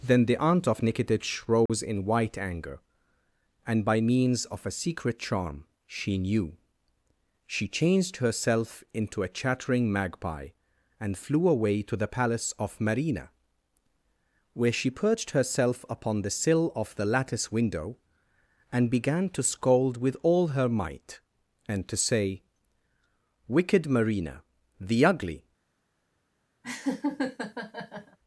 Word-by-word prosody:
Then 125 -2 +6
the 120 +1 +3
aunt 165 +2 +3
of 110 0 +2
Nikitich 115 -1 0
rose 115 -1 +3
in 100 -4 -4
white 110 0 +1
anger, 85 -7 -7 0.8
and 110 -3 0
by 110 0 +3
means 125 0 +3
of - - -12
a - - -4
secret 125 -9 -3
charm 80 -9 -4 0.2
she 100 -2 -4
knew 95 -3 -1 0.9
she 105 - -3
changed 185 - +2
herself 115 -2 0
into 110 -2 -3
a 90 - -4
chattering 125 0 0
magpie 85 -7 -4 0.5
and 100 -3 -4
flew 150 - +2
away 110 -9 +2
to 100 - -5
the 105 - -1
palace 115 +1 -1
of 105 - -5
Marina, 125 +7 -1 1.2
where 120 0 +2
she 130 +3 0
perched 225 - 0
herself 125 -3 +1
upon 110 -3 -3
the 100 - -4
sill 160 +11 +3
of 110 -2 -5
the 105 - -2
lattice 120 +1 0
window 110 -1 -2 0.8
and 125 -1 +3
began 140 +10 +1
to 140 - -4
scold 130 0 +3
with 130 +2 -1
all 175 +1 +5
her 135 -3 +1
might 110 -7 -5 0.5
and 100 -4 -4
to - - -6
say: 100 -5 +1 1.0
"Wicked 180 -1 +3
Marina, 110 - 0 0.4
the 115 +6 +4
ugly! 195 - +1
115 Hz, 125 wpm, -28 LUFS, 105-130 Hz, 1.2 s, Then